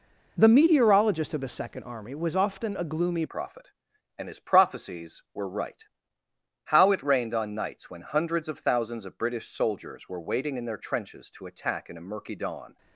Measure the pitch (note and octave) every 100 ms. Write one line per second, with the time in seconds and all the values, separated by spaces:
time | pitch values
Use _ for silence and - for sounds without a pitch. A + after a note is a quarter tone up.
0 | _ _ _ - A3 A#3 D#4+ D4+ A3+ G3+
1 | A3 D#3 D3+ D3 B2+ - A#2+ - A2+ A#2
2 | G#2 D3 E3 E3 G3 - A3 G3+ E3 D#3
3 | F3 E3+ D#3+ E2 C#2 - - _ _ _
4 | _ - F#2+ E2 - F#3 F#3 B2+ - F2
5 | E2 - _ G2+ G2 G2 D2 - - _
6 | _ _ _ _ _ _ - D#3 F#3+ G3
7 | C#3+ C3 A#2 A2+ G#2+ G#2 F2+ - - F2
8 | - D3 E3 E3 D#3 C#3 C#3 B2 A2+ A#2
9 | F#2+ _ A#2+ A#2 - - A#2+ G2 D#2 C2+
10 | - F2+ E2 A#2 D3 C3 A#2 G#2+ - C3
11 | G2 C#2 - - F#2 - C3 F2+ - E2+
12 | F2 G#2 - F#2+ F#2+ D#2 B1 _ _